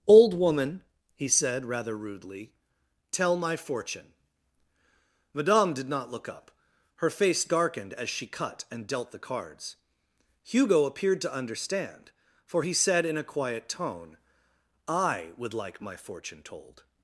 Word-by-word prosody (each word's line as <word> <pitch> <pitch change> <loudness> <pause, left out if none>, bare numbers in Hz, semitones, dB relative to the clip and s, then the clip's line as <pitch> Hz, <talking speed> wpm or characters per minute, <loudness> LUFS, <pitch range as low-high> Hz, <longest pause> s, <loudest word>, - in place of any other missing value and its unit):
"Old 220 0 +12
woman," 170 -1 +1 0.3
he 140 - -5
said 125 0 +4
rather 120 -2 -5
rudely, 100 0 -12 0.6
"tell 180 -1 +3
my 165 -1 -2
fortune." - - -7 1.2
Madame 190 +4 +4
did 135 -1 -6
not 135 -4 -4
look 115 -2 -10
up. - - -14 0.4
Her 165 - 0
face 185 -1 +2
darkened 165 - -1
as - - -6
she - - -4
cut - - -7
and 115 -3 -11
dealt 120 +3 -5
the - - -15
cards. - - -9 0.7
Hugo 245 - +4
appeared 190 +6 0
to 175 - -3
understand, 130 - -5 0.3
for 170 -2 -1
he 175 +2 -3
said 175 -1 +5
in 160 -1 -2
a 150 - -4
quiet 125 -5 -5
tone, 85 -2 -7 0.7
"I 80 - -1
would 120 -2 -8
like 115 - -8
my - - -11
fortune - - -13
told." - - -18
145 Hz, 145 wpm, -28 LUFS, 120-175 Hz, 1.2 s, Old